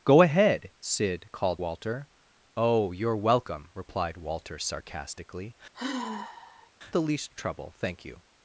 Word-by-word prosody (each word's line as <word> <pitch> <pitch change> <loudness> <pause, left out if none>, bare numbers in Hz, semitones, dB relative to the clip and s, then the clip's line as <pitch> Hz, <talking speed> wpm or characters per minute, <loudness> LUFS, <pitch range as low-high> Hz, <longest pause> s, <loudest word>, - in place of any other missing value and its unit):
"Go 145 +6 +11
ahead!" 180 - +5
Sid 100 -1 0
called 90 -1 0
Walter. 110 +11 -5 0.5
"Oh, 115 -4 +4
you're 110 +4 -1
welcome," 115 +4 +2
replied 85 +1 -4
Walter 80 -1 -7
sarcastically. 100 +6 -7 1.4
"The 180 - +4
least 150 -2 -2
trouble, - - -7
thank - - -5
you. - - -14
110 Hz, 115 wpm, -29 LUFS, 90-135 Hz, 1.4 s, Go